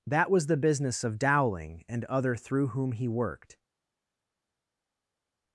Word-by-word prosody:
That 175 +5 +2
was 180 -6 +4
the 165 - +3
business 140 -5 +1
of 110 -3 -3
Dowling 100 - +1
and 115 0 -6
other 130 0 0
through 135 +4 -1
whom 130 +1 -3
he 125 +2 -4
worked. 115 -3 -5
130 Hz, 130 wpm, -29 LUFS, 115-140 Hz, -, was